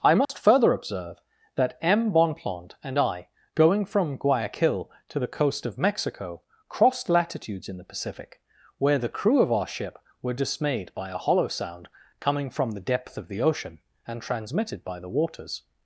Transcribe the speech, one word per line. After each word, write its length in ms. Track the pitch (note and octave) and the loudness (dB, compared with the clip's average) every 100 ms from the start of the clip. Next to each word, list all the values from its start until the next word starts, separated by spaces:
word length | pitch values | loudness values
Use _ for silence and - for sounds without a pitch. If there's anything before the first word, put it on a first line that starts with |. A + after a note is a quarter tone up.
I 120 | C#3+ | 6
must 240 | F3 C#4 - | 4 2 2
further 340 | - C4 A3+ | 4 6 6
observe, 480 | - - G2 F2 E2+ _ _ _ - | 2 -2 -6 -6 -14 _ _ _ -2
that 200 | B2+ - | -2 0
M. 320 | E3 G#3+ A3+ | 2 2 4
Bonpland 640 | E3 E3 - A2 F2+ F2+ - | 2 2 0 -6 -6 -10 -12
and 140 | C#3 C3 | -4 0
I, 300 | B2 F2+ - _ _ | 0 -2 -10 _ _
going 320 | - D#3+ G3+ | 4 4 4
from 320 | G3 G3+ E3 C3+ | 0 0 0 0
Guayaquil 720 | C#3 B2+ A2 - D#3+ G2+ - - _ | 0 0 0 0 0 0 -6 -14 _
to 100 | - | -4
the 80 | B2 | -4
coast 380 | - D3 - | 0 0 0
of 120 | A#2+ G#2+ | -8 -2
Mexico, 640 | F3+ G#3 - - F#2 E2+ _ _ _ | -2 0 -6 -6 -10 -10 _ _ _
crossed 400 | - A3+ - - | 4 4 4 2
latitudes 600 | E3+ - - - G2 - | 2 2 -8 -8 -8 -8
in 80 | F#2 | -12
the 60 | |
Pacific, 580 | F2+ - - - - - _ _ - _ | -10 -8 -8 -8 -16 -20 _ _ -20 _
where 180 | C#3 C#3+ | 2 2
the 120 | A#2 | 0
crew 320 | - G#3 C#4 | 0 2 4
of 100 | D3+ | 4
our 160 | A2 F#2 | 2 -2
ship 320 | - G2 - _ _ | -6 -8 -10 _ _
were 100 | B2 | -6
dismayed 580 | B2 C3+ - D3 B2 F2+ | -2 -4 -2 -2 -2 -6
by 160 | - F#2+ | -8 -8
a 80 | F#2 | -4
hollow 280 | - F#3 C3+ | 0 2 0
sound 400 | - F2+ F2 F2 - _ _ | -4 -8 -8 -18 -20 _ _
coming 300 | - C#3+ C#3 | -2 -2 -4
from 220 | - B2 | -2 -2
the 80 | G#2 | -2
depth 380 | F#2 B2+ - - | -2 -2 -2 -12
of 100 | F2+ | -8
the 140 | G2 | 0
ocean, 380 | C#3+ - F2 E2+ _ _ - | 0 0 -8 -14 _ _ -10
and 160 | A#2 | -10
transmitted 600 | - A#2+ G#2+ D#3 A3+ F#2 | -4 -4 -2 -4 -4 -6
by 160 | - F2+ | -8 -8
the 100 | F2+ | -4
waters. 540 | B2 D#3+ - E2 - _ _ | -2 -2 -6 -12 -14 _ _